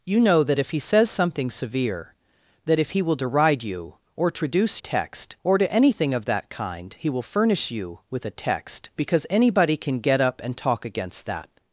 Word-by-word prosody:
You 200 +5 +1
know 185 -9 +6
that 145 -1 +1
if 140 +1 -1
he 155 - -1
says 215 - +4
something 165 - -1
severe, 115 -9 -4 0.5
that 160 0 +3
if 155 - 0
he 195 - +1
will 165 -3 +1
deride 145 0 +2
you, 90 -6 -8 0.2
or 175 +1 +1
traduce 180 +9 0
text, - - -5
or 190 +1 +4
do 195 - +4
anything 220 - +4
of 120 -4 -2
that - - -2
kind, 90 +1 -9
he 160 - -3
will 125 -3 -2
furnish 205 - +1
you 95 -6 -8
with 130 -3 -6
a 110 - -5
text, - - -5
because 155 +1 0
anybody 200 -8 +4
can 135 -6 -3
get 135 +4 +3
up 130 -1 +1
and 125 +1 -6
talk 120 -3 -1
against 95 -5 -7
that. - - -7
145 Hz, 200 wpm, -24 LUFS, 120-180 Hz, 0.5 s, know